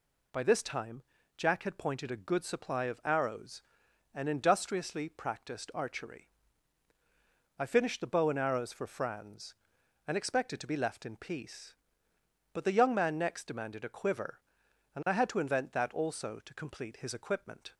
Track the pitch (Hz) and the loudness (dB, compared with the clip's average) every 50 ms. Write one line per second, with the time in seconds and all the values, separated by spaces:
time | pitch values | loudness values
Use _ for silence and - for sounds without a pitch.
0 | _ _ _ _ _ _ - 131 127 180 233 - - - - 131 110 113 117 135 | _ _ _ _ _ _ -4 0 4 4 4 4 4 -2 -4 -4 -4 -4 -10 -12
1 | - _ _ _ _ _ _ - - 160 180 - - 202 - - - 156 139 127 | -14 _ _ _ _ _ _ 0 2 2 2 2 -2 -8 -8 -2 -2 -2 -2 -2
2 | 147 120 127 110 95 - 175 180 - - - - - - 143 127 127 123 117 - | -4 -6 -6 -6 0 0 0 0 2 -2 -8 -6 -4 -2 -2 0 0 -2 -4 -4
3 | _ 147 156 160 143 113 110 104 - 131 - - _ _ _ _ _ _ _ _ | _ 2 2 4 2 2 -2 -6 -12 -14 -16 -18 _ _ _ _ _ _ _ _
4 | _ _ - 143 139 151 151 139 - 170 196 - - - 202 185 165 - - 160 | _ _ -8 -4 -2 0 -2 4 6 6 6 6 4 -4 -4 -4 -4 -4 -6 -6
5 | 151 160 _ - - 131 110 - _ - 123 113 - - - - 143 123 - - | -6 -6 _ -6 -4 -4 -4 -4 _ -10 -10 -10 -10 -8 -4 -4 -4 -4 -4 -8
6 | - 107 - - - _ _ _ _ _ _ _ _ _ _ _ _ _ _ _ | -10 -10 -14 -18 -20 _ _ _ _ _ _ _ _ _ _ _ _ _ _ _
7 | _ _ _ _ _ _ _ _ _ _ _ - 139 - - 240 240 233 - - | _ _ _ _ _ _ _ _ _ _ _ -6 -4 4 4 4 4 4 -2 -4
8 | - 139 - 170 160 151 143 139 135 135 131 123 120 110 - - 131 - - - | -4 0 2 4 4 4 2 2 2 2 2 0 0 -4 -6 -8 -10 -10 -4 -4
9 | 135 120 107 104 107 104 104 110 - - - _ _ _ _ _ _ _ _ _ | -4 -4 -4 -8 -12 -14 -16 -16 -16 -18 -18 _ _ _ _ _ _ _ _ _
10 | _ - 156 190 - - - 254 247 - 156 - - 123 151 147 123 113 - - | _ -2 -2 -2 -2 0 0 0 0 0 -8 -8 -4 -4 -2 0 0 -2 -2 -4
11 | - 120 110 _ - - 175 139 - 113 - - - - - _ _ _ _ _ | -12 -12 -10 _ -8 -8 -6 -6 -6 -12 -14 -16 -16 -20 -20 _ _ _ _ _
12 | _ _ _ _ _ _ _ _ _ _ _ 170 160 190 196 214 247 262 240 214 | _ _ _ _ _ _ _ _ _ _ _ 0 0 4 8 8 8 8 8 4
13 | 175 160 156 160 170 170 - - - - 123 117 110 110 107 110 - 110 - - | 4 4 2 2 0 0 -2 -6 -10 -8 -6 -6 -6 -6 -8 -8 -10 -10 -10 -2
14 | - 196 190 113 104 - - _ _ _ _ _ _ _ _ _ _ _ _ 143 | 0 0 0 0 -4 -8 -8 _ _ _ _ _ _ _ _ _ _ _ _ -2
15 | 151 180 190 208 254 - - 202 156 131 139 131 131 127 - 131 123 123 - 160 | 0 0 4 4 2 2 2 0 2 4 2 2 2 0 0 0 0 0 0 -2
16 | 160 160 151 - - 110 110 113 - - - - 156 135 - - 131 110 - - | -2 -2 -2 -4 -6 -8 -8 -8 -12 -16 -10 -10 -10 -10 -8 -8 -10 -10 -8 -10
17 | - 123 110 113 - - 202 185 _ - 113 - _ - - | -8 -8 -8 -8 -2 -2 -2 -2 _ -14 -18 -16 _ -18 -16